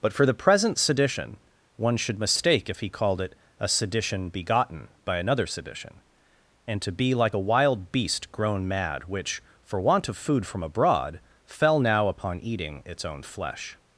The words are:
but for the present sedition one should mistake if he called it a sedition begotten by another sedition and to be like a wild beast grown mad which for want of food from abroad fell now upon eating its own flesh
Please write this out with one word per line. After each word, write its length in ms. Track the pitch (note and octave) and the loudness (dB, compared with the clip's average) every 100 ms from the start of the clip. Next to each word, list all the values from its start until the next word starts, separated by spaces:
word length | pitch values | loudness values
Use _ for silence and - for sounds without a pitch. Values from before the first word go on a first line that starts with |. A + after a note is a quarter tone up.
but 120 | A2 | -2
for 120 | - | 4
the 80 | C3+ | 2
present 440 | B2 - G3+ A3 - | 6 4 6 4 2
sedition 600 | - C3+ C#3 - B1 G#2 _ _ _ - | 2 2 2 -2 -8 -12 _ _ _ -2
one 200 | A#2 A#2 | 0 0
should 220 | - G#2 | -2 -2
mistake 500 | G#2 - E3+ C3+ - | 0 2 4 2 0
if 100 | F#2 | -6
he 100 | G2+ | -6
called 320 | - G#2 F#2 | 0 0 2
it 140 | F#2 - _ _ | -4 -8 _ _
a 80 | G#2 | 0
sedition 640 | - G#2 A2+ - G2 F2+ | 0 0 0 -2 -4 -4
begotten 600 | F#2+ E2+ A2+ B2+ D#2+ A1+ _ | -6 0 2 2 -6 -14 _
by 120 | - F2 | -4 -2
another 280 | F#2 B2+ | 0 0
sedition 560 | F#2+ - D#2+ - - - _ _ _ _ _ _ - | 0 -6 -10 -14 -14 -18 _ _ _ _ _ _ -6
and 140 | G#2 | -4
to 100 | - | -4
be 220 | F2 B2+ | 0 0
like 220 | B2 A2+ | 4 2
a 60 | G2+ | 2
wild 520 | F#2+ A#2+ C#3+ A#2 F2+ | 2 4 4 2 -2
beast 400 | C3 G#2 - - | -2 -2 -4 -6
grown 360 | - G#2+ G2+ F#2+ | -2 0 0 -2
mad 380 | F#2+ F2 C#2 | -2 -2 -6
which 360 | F2 G2 - - _ _ | -6 -6 -4 -8 _ _
for 200 | - G2 | -6 0
want 280 | G#2 F#3+ - | 2 2 0
of 80 | G2+ | -6
food 300 | - C#3 F#2 | 0 0 0
from 160 | F#2+ | -6
abroad 560 | D#2+ G#2+ E3 F#2+ C2 E2+ _ _ | -6 0 2 2 -2 -10 _ _
fell 340 | _ - D#3 D#3 | _ 0 4 4
now 280 | A#2+ G#2+ G2+ | 4 4 2
upon 300 | - G2 F2+ | 0 -6 -4
eating 420 | A2+ A2 D#2 C#2+ | -6 -6 -6 -8
its 200 | F2+ E2 | -12 -10
own 180 | E2 D2 | -8 -8
flesh 560 | - - D#2 - - - _ | -12 -8 -8 -8 -14 -16 _